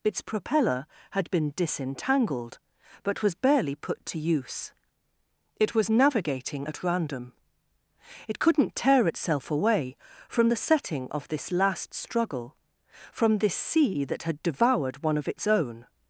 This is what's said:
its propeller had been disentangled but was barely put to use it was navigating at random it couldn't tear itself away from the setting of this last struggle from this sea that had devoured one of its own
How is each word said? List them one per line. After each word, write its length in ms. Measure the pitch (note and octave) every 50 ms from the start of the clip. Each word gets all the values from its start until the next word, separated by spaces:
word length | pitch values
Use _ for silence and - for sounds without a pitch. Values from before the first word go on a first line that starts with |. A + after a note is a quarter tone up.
| _
its 180 | G#3+ - -
propeller 640 | - - - G#3 - - C4+ D#4 B3+ D#3 B2+ B2+ C#3 _ - - - _
had 180 | - G3 F3 -
been 220 | - E3+ D#3 D3 -
disentangled 1000 | - F3 - - - C3+ C3 C#3+ - - - C4+ C4+ B3 F3 D3 B2 A#2 A#2+ - - _ _ _ _ _ - - - _
but 200 | G3 G3 - -
was 120 | G3+ E3+
barely 400 | _ - C4 D4 C4+ F3+ C#3+ C#3
put 300 | _ - - E3 _ _
to 120 | - - D#3+
use 540 | D3+ E3 E3 C#3+ A#2+ - - - - - _ _ _ _ _ _ _ _ _ _ _ _ _ _ _ _ _
it 180 | _ G#3+ G#3+ -
was 140 | A3+ G#3 -
navigating 800 | A3 A#3 C4 C#4+ C#4 A3+ F3 - C3+ B2+ - - - C#3 C#3
at 180 | D3+ C#3+ - -
random 500 | F3+ F3 F3+ E3+ C#3 D3+ B2+ A#2+ B2+ _ _ _ _ _ _ _ _ _ _ _ _ _ _ _ - - - -
it 120 | - G#3+ -
couldn't 360 | - D#4+ D#4 - A3 E3 _
tear 320 | - - C4 C#4 C4 A3
itself 440 | E3+ - - - F3 D#3 C#3 - -
away 460 | D#3 D3 F#3 A3+ A3+ F3+ C3+ B2+ C3 _ - - - - - _
from 200 | - A#3+ A#3 A#3
the 80 | A#3
setting 540 | - - - D#4+ D4 - - E3+ C3+ B2+ -
of 180 | - D3 - -
this 220 | D#3 C#3+ - -
last 440 | F#3 F3 F#3+ G3 F3 - - _ -
struggle 640 | - - - - A#3 A#3 - - B2 A#2 B2+ _ _ _ _ _ _ _ _ _ - - -
from 280 | _ - A3+ A3 A3 G3+
this 160 | G#3+ G#3 -
sea 500 | - - - - D#4+ D4+ A3 F#3+ C#3+ C#3
that 180 | C3+ D#3 -
had 200 | - E3 D#3 -
devoured 600 | - E3+ C3+ - A#3 B3+ B3+ F#3 C#3 C3 C3 C#3
one 140 | D#3+ D#3 D3+
of 120 | D3+ C#3+ E3+
its 180 | - - -
own 400 | G#3 G#3+ G3+ D3 A#2+ A2+ A2+ B2 _ _ _ _